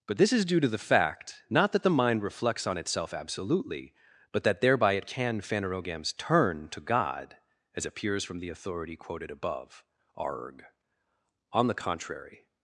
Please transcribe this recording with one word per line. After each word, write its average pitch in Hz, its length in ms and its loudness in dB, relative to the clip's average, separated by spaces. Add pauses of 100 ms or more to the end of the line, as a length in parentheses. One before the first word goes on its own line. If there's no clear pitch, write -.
But 101 100 -4
this 214 160 6
is 220 120 4
due 170 140 2
to 143 80 4
the 110 100 0
fact, - 720 2
not 175 220 4
that 202 120 2
the 196 60 6
mind 120 340 4
reflects 107 420 -2
on 92 120 0
itself 82 360 -4
absolutely, 80 800 -4 (380)
but 104 120 -2
that 101 180 2
thereby 120 320 4
it 98 120 -2
can 120 360 -4
phanerogams 90 760 -4
turn 87 520 2
to - 120 -12
God, 73 560 -2 (380)
as 80 100 -6
appears 101 380 -4
from 90 180 -8
the 87 100 -8
authority 82 460 -8
quoted 80 360 -10
above 71 520 -8 (320)
(Arg. 67 500 -8 (880)
On 120 160 4
the 110 60 2
contrary). 71 720 -6 (180)